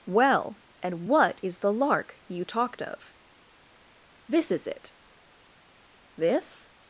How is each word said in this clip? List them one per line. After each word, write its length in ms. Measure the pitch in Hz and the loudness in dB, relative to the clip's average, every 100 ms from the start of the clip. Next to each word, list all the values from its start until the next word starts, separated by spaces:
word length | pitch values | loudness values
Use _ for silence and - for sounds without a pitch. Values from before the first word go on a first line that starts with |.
"Well, 540 | - 190 269 214 - - _ _ | 2 4 4 4 0 -12 _ _
and 280 | 180 170 180 | -6 -6 2
what 320 | 302 208 - | 4 4 0
is 180 | 185 175 | -8 -2
the 140 | 202 | 0
lark 480 | 214 285 180 - - - | 2 2 2 -2 -18 -12
you 180 | 180 | -8
talked 360 | 180 233 240 - | -4 -2 -4 -4
of?" 320 | - - - - _ - _ _ - _ - - - - - | -10 -10 -16 -20 _ -20 _ _ -20 _ -20 -20 -20 -20 0
"This 240 | 311 - | 0 2
is 160 | 170 - | -2 -4
it." 280 | - - - - - _ _ _ - - - - _ _ - | -10 -14 -20 -20 -20 _ _ _ -20 -20 -20 -20 _ _ -2
"This? 540 | 165 269 - - - _ | 0 0 -2 -10 -14 _